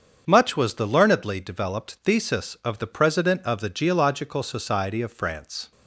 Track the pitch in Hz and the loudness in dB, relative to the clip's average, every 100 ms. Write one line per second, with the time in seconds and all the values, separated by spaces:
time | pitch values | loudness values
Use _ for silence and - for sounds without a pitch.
0 | _ _ - 208 247 - 117 - 107 135 | _ _ 4 6 6 0 -2 0 2 4
1 | 214 175 104 95 95 95 98 101 - - | 6 4 0 -6 -8 -6 -4 -4 -10 -4
2 | - 220 - 107 - - 120 104 110 - | 0 0 0 -4 -4 -8 -8 -6 -10 2
3 | 156 156 175 185 120 117 107 - 160 180 | 2 4 0 0 -2 -4 -4 -2 0 2
4 | 143 139 139 143 - 117 - 101 98 110 | 2 0 -6 -6 -6 -8 -2 -2 0 -4
5 | 117 - 87 78 76 - - _ | -6 -6 -6 -6 -12 -14 -16 _